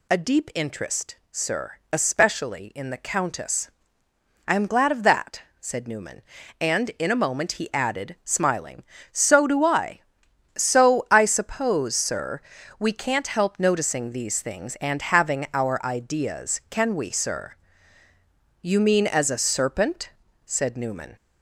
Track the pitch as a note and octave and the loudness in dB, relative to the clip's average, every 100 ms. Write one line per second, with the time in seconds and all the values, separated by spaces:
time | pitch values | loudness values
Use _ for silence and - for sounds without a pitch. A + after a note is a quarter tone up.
0 | _ F#3 E3 D4 - E3+ D3+ - - - | _ 0 2 0 0 -4 -4 -6 -6 -6
1 | - - _ - - F2 B1+ - _ D#3+ | -8 -18 _ -8 -4 -4 -6 -14 _ -2
2 | - - G#3 - C3+ F2+ G2+ C#3+ C3+ B2+ | 0 4 2 2 -8 -10 -14 -12 -10 -10
3 | - G3+ F3+ - - - - _ _ _ | -4 -2 -2 -6 -4 -4 -6 _ _ _
4 | _ _ _ _ - F#3+ G#3 A3+ C#4 C4+ | _ _ _ _ -2 0 2 2 2 4
5 | G#3 - - - - _ - B2 B2 A2 | 4 4 0 -18 -20 _ -8 -8 -8 -10
6 | E2 A#1+ _ - - - D#3+ E3+ A#3+ - | -10 -16 _ -20 -20 -4 0 0 -2 -2
7 | E3 B3 D#3 C3 E3 - E3+ C#3 A#2+ G#2+ | 0 0 0 -2 -6 -6 -4 -2 -2 -2
8 | G2 - - - D3 A2+ D2+ C2 _ - | -8 -12 -6 0 0 0 -8 -18 _ -20
9 | - - - D4 D4 C#4 D#4+ D#4 - - | -12 -2 6 6 6 2 2 2 -2 -12
10 | _ _ _ _ _ - - C4 B3+ B3+ | _ _ _ _ _ -4 2 6 6 6
11 | - G#3+ G#3+ - G3+ - C4 F3 B2 - | 6 6 6 0 -2 -4 0 0 0 -2
12 | - G#2 C2+ C#3 - - - - A3 G#3+ | -2 -4 -4 -8 -12 -20 -20 -2 -2 -2
13 | - C4+ C#4 A3+ G3+ - F#3 F3 D3+ C3 | -2 -2 0 0 0 4 2 2 0 -2
14 | A#2+ A#2+ A2 - A#2+ F#2+ G#2 - C#3+ C#3+ | -4 -6 -4 -4 -4 -8 -10 -6 -4 -4
15 | - F3 D#3 C#3 C#3+ C#3 C3 C3 B2+ B2 | 4 4 4 -2 -2 0 0 0 -2 -6
16 | B2 D3+ B2 D2 B1+ - _ - A3+ F#3 | -4 -4 -2 -6 -6 -6 _ -2 0 0
17 | G#2+ - - D2+ - - _ _ _ _ | -4 -4 -4 -6 -8 -20 _ _ _ _
18 | _ _ _ _ _ _ F3+ G3+ G#3+ G#3 | _ _ _ _ _ _ 0 2 4 4
19 | G3+ D#3 C#3 B2 - - C3 - A#3 F4 | 4 2 0 0 -2 0 0 2 0 0
20 | - _ _ _ - - C3 A#2+ A#2 G2 | -12 _ _ _ -8 -2 -2 -2 -6 -8
21 | C2+ A1 _ _ | -14 -20 _ _